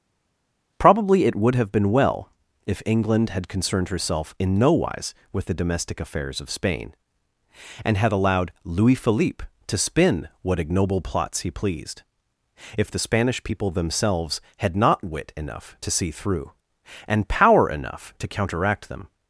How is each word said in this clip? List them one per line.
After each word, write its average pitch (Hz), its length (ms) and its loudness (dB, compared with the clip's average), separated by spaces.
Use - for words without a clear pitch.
Probably 190 480 6
it 117 100 2
would 120 200 2
have 110 160 0
been 101 200 2
well 110 380 0
if 101 200 -4
England 110 440 2
had 95 180 -6
concerned 92 420 -2
herself 82 500 -4
in 95 180 2
no 131 140 6
wise - 420 -2
with 98 140 -4
the 95 80 -4
domestic 85 460 -4
affairs 73 400 -6
of 69 100 -12
Spain, 62 440 -4
and 110 140 2
had 110 140 2
allowed 95 400 2
Louis 107 320 4
Philippe 123 480 0
to 98 100 -4
spin 131 500 2
what 90 180 -2
ignoble 92 420 0
plots - 400 -4
he 90 80 -6
pleased, - 540 -6
if 107 120 2
the - 80 -6
Spanish 120 460 0
people 98 260 -2
themselves 85 680 -2
had 92 200 -2
not 120 260 2
wit 78 320 -10
enough - 460 -10
to - 80 -6
see 87 220 -2
through, 80 400 -4
and 107 200 0
power 196 400 6
enough - 520 -8
to - 80 -8
counteract 95 640 -2
them. 90 180 -12